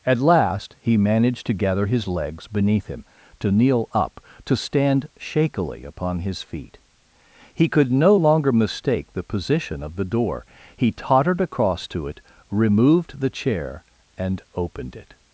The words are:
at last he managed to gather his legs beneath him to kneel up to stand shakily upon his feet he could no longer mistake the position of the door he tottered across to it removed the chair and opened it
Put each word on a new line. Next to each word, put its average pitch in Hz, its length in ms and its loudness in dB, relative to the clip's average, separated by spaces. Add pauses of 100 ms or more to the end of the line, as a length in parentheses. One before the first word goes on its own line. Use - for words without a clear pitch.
at 127 140 2
last 127 600 2
he 117 180 2
managed 110 500 2
to 117 60 0
gather 95 320 0
his 110 220 -2
legs 78 400 -6
beneath 104 400 0
him - 180 -12 (340)
to 104 120 0
kneel 120 420 2
up - 260 0 (260)
to 135 100 2
stand 139 520 0 (100)
shakily 82 680 -4
upon 90 360 -6
his 92 220 -6
feet - 380 -12 (760)
he 165 160 2
could 143 220 2
no 156 240 4
longer 156 380 4
mistake 113 600 0
the 95 120 -6
position 92 600 -4
of 80 120 -10
the 95 100 -4
door 92 400 -4 (300)
he 120 160 0
tottered 143 500 0
across 101 460 -2
to 76 200 -6
it - 140 -12 (280)
removed 113 680 2
the 135 100 -2
chair 78 540 -4 (340)
and 92 240 -2 (140)
opened 87 400 -6
it - 200 -20 (180)